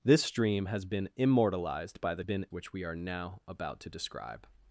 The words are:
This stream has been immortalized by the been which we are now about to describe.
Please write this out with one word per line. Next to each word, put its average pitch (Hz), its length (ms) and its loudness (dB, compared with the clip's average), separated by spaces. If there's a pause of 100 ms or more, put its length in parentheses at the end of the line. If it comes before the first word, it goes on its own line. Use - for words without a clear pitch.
This 147 200 8
stream 104 420 0
has 95 180 -4
been 95 320 -2
immortalized 95 840 2
by 85 140 0
the 87 80 -6
been 95 320 -2
which - 220 -10
we 95 100 -6
are 82 120 -6
now 90 520 -8
about 85 340 -8
to - 80 -14
describe. 58 580 -12 (240)